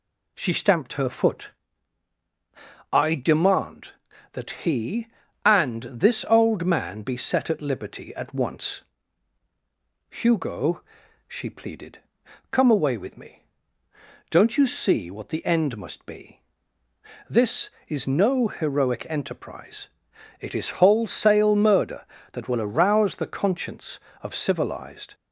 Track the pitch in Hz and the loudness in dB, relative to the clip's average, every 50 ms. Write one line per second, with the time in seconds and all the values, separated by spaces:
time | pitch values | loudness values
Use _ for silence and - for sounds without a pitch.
0 | _ _ _ _ _ _ _ - - 185 165 - - - 180 165 135 _ - - | _ _ _ _ _ _ _ -6 -4 -2 -2 2 4 2 2 2 0 _ -4 -2
1 | 135 123 - - - 156 - - - - _ _ _ _ _ _ _ _ _ _ | -2 -2 -2 2 0 0 0 0 -16 -20 _ _ _ _ _ _ _ _ _ _
2 | _ _ _ _ _ _ _ _ _ _ _ - - - - - - _ - 139 | _ _ _ _ _ _ _ _ _ _ _ -20 -20 -20 -20 -20 -10 _ 0 2
3 | 151 156 165 139 127 165 151 156 170 190 190 156 101 76 - - - - _ _ | 2 2 -2 0 2 2 2 4 4 4 4 2 0 -4 -10 -18 -20 -20 _ _
4 | _ _ _ - - _ _ 127 123 - - - - 175 147 120 110 131 190 240 | _ _ _ -20 -20 _ _ -10 -10 -10 -14 -4 -2 -2 0 0 -2 -4 -4 -6
5 | 220 _ _ _ _ _ _ _ _ 208 214 185 156 127 113 113 117 - 123 117 | -8 _ _ _ _ _ _ _ _ 2 4 4 2 0 -4 -6 -8 -8 -4 2
6 | 160 233 226 - - - 220 226 226 226 220 175 165 175 175 131 87 87 98 110 | 2 2 2 2 0 2 4 4 4 4 0 0 0 0 0 0 -2 -4 -8 -8
7 | 104 - 123 120 - - - 156 - - 160 - 147 143 131 131 110 98 - - | -6 -4 -4 -4 -2 -2 -2 -2 0 -2 -4 -4 -2 -4 -4 -4 -6 -12 -12 -14
8 | - - - - 131 - - 131 123 87 - - - - - - _ _ _ _ | -14 -12 -10 -10 -10 -6 -2 -2 -2 -2 -4 -8 -10 -10 -10 -12 _ _ _ _
9 | _ _ _ _ _ _ _ _ _ _ _ _ _ _ _ _ _ _ _ _ | _ _ _ _ _ _ _ _ _ _ _ _ _ _ _ _ _ _ _ _
10 | _ _ - - - 233 240 180 - 117 87 92 123 160 170 - _ _ _ _ | _ _ -12 0 2 2 2 2 0 -6 -4 0 0 -2 -2 -2 _ _ _ _
11 | _ _ _ _ _ _ - - - 113 - - - 98 80 - 78 80 - - | _ _ _ _ _ _ -12 -8 -8 -8 -10 -8 -10 -10 -10 -10 -14 -18 -18 -20
12 | _ _ _ _ _ - - _ _ _ - 247 262 247 226 190 151 139 123 101 | _ _ _ _ _ -20 -20 _ _ _ 2 4 6 6 6 4 2 0 0 -2
13 | 90 95 - - - - - _ _ _ _ _ _ _ _ _ _ _ _ - | -6 -10 -12 -14 -18 -18 -20 _ _ _ _ _ _ _ _ _ _ _ _ -20
14 | - - - _ _ _ - 165 214 226 - - 277 - - - - 214 165 113 | -20 -20 -20 _ _ _ 4 4 4 4 4 2 2 2 0 -2 0 2 2 0
15 | 87 85 98 104 107 - - 170 - 175 170 165 160 143 113 110 90 80 - _ | 0 -8 -10 -10 -8 -6 -8 -4 -2 0 0 0 0 -2 -4 -6 -10 -10 -12 _
16 | _ - 80 - - - - _ _ _ _ _ _ _ _ _ _ _ _ _ | _ -14 -14 -14 -16 -20 -20 _ _ _ _ _ _ _ _ _ _ _ _ _
17 | _ - - - - _ 127 214 254 226 - - - - _ _ _ _ 156 139 | _ -20 -20 -20 -16 _ 2 2 2 2 -2 -6 -8 -10 _ _ _ _ -6 -4
18 | - 135 131 151 196 247 277 254 240 208 - - 160 151 135 143 135 127 120 - | -2 0 2 2 2 2 2 2 0 -2 -2 -4 -4 -2 0 0 0 0 0 -4
19 | - - 160 147 139 - - _ - - - - - - - - - _ _ _ | -4 -6 -6 -6 -4 -6 -12 _ -12 -16 -16 -16 -16 -16 -16 -16 -16 _ _ _
20 | _ _ _ - - - _ _ - 104 - 143 127 - - - 180 196 214 226 | _ _ _ -20 -20 -20 _ _ -10 -6 -6 -4 -4 -4 2 4 6 6 6 4
21 | 233 - - - - 214 208 208 214 214 208 208 208 214 208 170 117 - - 64 | 0 -4 -6 2 4 4 4 6 4 4 4 4 4 4 4 4 2 0 -6 -14
22 | - _ - - - _ - 123 117 - 123 117 110 104 107 147 175 202 208 220 | -14 _ -20 -20 -20 _ -10 -10 -4 -2 -2 0 -2 -2 2 2 2 4 4 2
23 | 214 196 - - 170 - - - - 196 180 - - - - - - - - - | 2 0 -2 -4 -8 -8 -4 -2 -2 -2 -2 -2 -6 -10 -10 -12 -14 -16 -16 -16
24 | _ - - _ - 113 - - - - 180 165 143 101 69 67 67 67 73 - | _ -20 -20 _ -12 -8 -6 -4 -2 0 0 0 0 -2 -4 -8 -10 -14 -14 -16
25 | - - - _ _ _ | -18 -18 -18 _ _ _